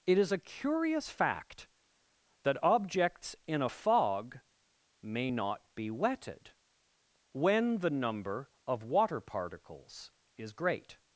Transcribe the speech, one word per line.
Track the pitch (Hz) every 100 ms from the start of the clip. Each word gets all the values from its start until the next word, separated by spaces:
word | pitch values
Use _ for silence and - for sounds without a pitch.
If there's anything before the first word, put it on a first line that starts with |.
It | - 185
is | 190
a | 190
curious | - - 277 320 320 311 -
fact | - 156 90 - - - _ _ _ _ _ _ _
that | 139 135
objects | 165 226 190 190 175 - - - -
in | 156
a | 127
fog | - - 233 120 98 120 131 _ _ _ _ _ _
may | 107 113 127
not | 123 101 104 _
be | - 107
wetted, | 113 220 262 - 73 - _ _ _ _ _ _ _ _
when | 135 175 214 233 226
the | 175
number | 143 123 107 98 107 139 _ -
of | 120
water | 113 170 220 135
particles | - 101 90 82 - 76 67 - - _ _ -
is | 110
great. | 104 175 - - - _